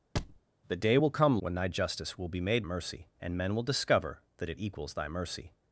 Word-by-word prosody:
The 90 - -2
day 110 +7 +5
will 145 +2 +6
come, 145 -4 +6
When 90 -1 -4
Thy 90 +1 0
justice 85 -1 -2
will 90 -2 -6
be 90 +2 -5
made 110 +5 +2
mercy, 90 -3 -6
and 85 +1 -5
men 95 +4 0
will 115 - -1
discover 140 -1 +2 0.2
that 90 - -6
it 85 - -7
equals 105 -2 -6
Thy 75 - -3
mercy. 85 +1 -6
90 Hz, 210 wpm, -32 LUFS, 90-110 Hz, 0.2 s, will